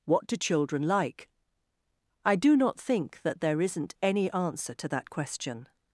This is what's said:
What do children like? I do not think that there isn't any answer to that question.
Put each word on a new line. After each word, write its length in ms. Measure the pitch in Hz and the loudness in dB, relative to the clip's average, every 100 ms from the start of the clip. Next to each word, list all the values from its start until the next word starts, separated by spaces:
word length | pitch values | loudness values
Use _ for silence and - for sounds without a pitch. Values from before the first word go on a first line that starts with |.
What 220 | - 165 - | 2 0 0
do 100 | 240 | -6
children 500 | - 160 147 147 156 | 0 0 0 0 0
like? 420 | 196 139 - - _ _ _ _ _ _ _ _ _ | 0 0 -6 -20 _ _ _ _ _ _ _ _ _
I 120 | 214 | 0
do 200 | 202 285 | 4 6
not 240 | 285 254 - | 6 4 0
think 420 | - 233 143 - | -2 0 -2 -4
that 180 | 160 170 | -4 0
there 200 | 160 151 | 0 0
isn't 340 | 185 175 170 - | 0 -2 -8 -2
any 300 | 196 202 190 | 0 2 0
answer 420 | 185 175 - - | 0 -4 -4 -10
to 120 | - 151 | -8 -4
that 220 | 135 - | -4 -4
question. 580 | - 139 - 143 117 127 _ _ | -6 -6 -6 -8 -10 -14 _ _